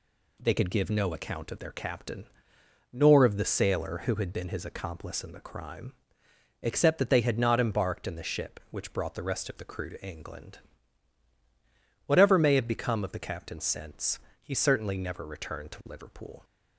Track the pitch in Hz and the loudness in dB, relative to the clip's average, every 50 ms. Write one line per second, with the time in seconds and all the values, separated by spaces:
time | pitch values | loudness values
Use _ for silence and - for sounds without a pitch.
0 | _ _ _ _ _ _ _ _ 123 120 107 - 104 90 - 98 92 90 107 104 | _ _ _ _ _ _ _ _ 0 0 2 2 0 2 2 0 0 2 2 0
1 | 101 90 82 78 - - 90 80 80 - 95 - - - - - - 87 87 - | 2 0 -2 -4 -6 -6 -6 -6 -6 -10 -10 -10 -10 -10 -10 -6 -6 -6 -6 -6
2 | - - - - 113 - _ _ _ _ _ _ _ _ _ _ _ _ - 123 | -8 -10 -10 -10 -10 -16 _ _ _ _ _ _ _ _ _ _ _ _ -2 4
3 | 143 151 151 139 131 117 101 98 95 - - - 113 98 95 85 80 85 85 87 | 8 8 10 10 8 6 6 2 0 0 2 2 2 4 2 2 0 -4 -6 -4
4 | - - 110 101 101 90 - 92 90 87 98 85 95 - - - - 85 85 - | -2 -2 0 0 -2 -2 -2 -6 -4 -4 -4 -6 -6 -8 -8 -6 -8 -6 -8 -8
5 | - 90 - - - 85 - - _ - - 87 82 76 80 90 98 131 - _ | -10 -8 -8 -8 -10 -10 -14 -14 _ -10 -10 -10 -10 -8 -10 -10 -12 -14 -14 _
6 | _ _ _ _ _ _ _ _ _ _ _ _ - 117 - - - 160 160 - | _ _ _ _ _ _ _ _ _ _ _ _ -4 -4 0 4 4 4 4 4
7 | - - 135 123 110 120 107 113 120 120 120 120 123 113 98 107 95 92 87 - | 2 4 4 4 4 2 2 2 4 4 4 4 2 2 2 2 0 0 -2 -4
8 | - 101 82 82 82 - - - - - _ - - _ - 101 - - _ - | -6 -8 -6 -6 -8 -6 -6 -6 -6 -8 _ -20 -18 _ -10 -10 -10 -6 _ -4
9 | 85 85 - - 87 92 92 - - - - - - - - - 80 80 - - | -4 -4 -6 -6 -4 -4 -4 -4 -6 -10 -10 -12 -14 -12 -8 -8 -8 -8 -8 -10
10 | - 95 85 80 78 85 87 82 82 98 98 - - _ _ _ _ _ _ _ | -10 -12 -12 -10 -12 -12 -12 -12 -14 -16 -18 -20 -20 _ _ _ _ _ _ _
11 | _ _ _ _ _ _ _ _ _ _ _ _ _ _ _ _ _ _ _ _ | _ _ _ _ _ _ _ _ _ _ _ _ _ _ _ _ _ _ _ _
12 | _ - 139 165 196 190 202 175 156 147 143 135 120 117 113 - - - 117 107 | _ 2 6 6 8 8 8 6 6 6 6 4 2 0 -4 -2 0 0 0 0
13 | 95 92 - - - - 87 85 - - - 80 - - - 82 78 78 - - | -2 -4 -6 -8 -6 -6 -8 -8 -8 -10 -10 -6 -4 -4 -4 -6 -8 -12 -12 -8
14 | - - - - - - _ _ _ - 139 - - 143 135 113 110 101 98 95 | -6 -6 -6 -6 -10 -20 _ _ _ -6 -4 0 4 4 2 2 2 -2 -2 -2
15 | 92 90 87 - 80 76 76 - - - 78 73 76 76 - - - - 76 73 | -2 -4 -6 -8 -8 -10 -10 -10 -8 -8 -8 -8 -8 -12 -14 -14 -12 -14 -14 -14
16 | - - _ - - - - - - _ _ _ _ _ _ | -14 -16 _ -12 -12 -12 -14 -16 -20 _ _ _ _ _ _